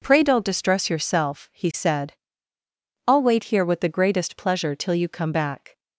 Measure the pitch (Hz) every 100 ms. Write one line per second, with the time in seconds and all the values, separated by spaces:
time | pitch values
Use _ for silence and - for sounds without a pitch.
0 | - 285 294 247 202 185 - 190 - 160
1 | - 170 147 143 - _ 175 - 175 147
2 | 143 _ _ _ _ _ _ _ _ _
3 | - 285 247 233 - 202 175 175 175 185
4 | 190 190 170 - 190 180 156 143 - 175
5 | 175 - 160 160 147 135 - _ _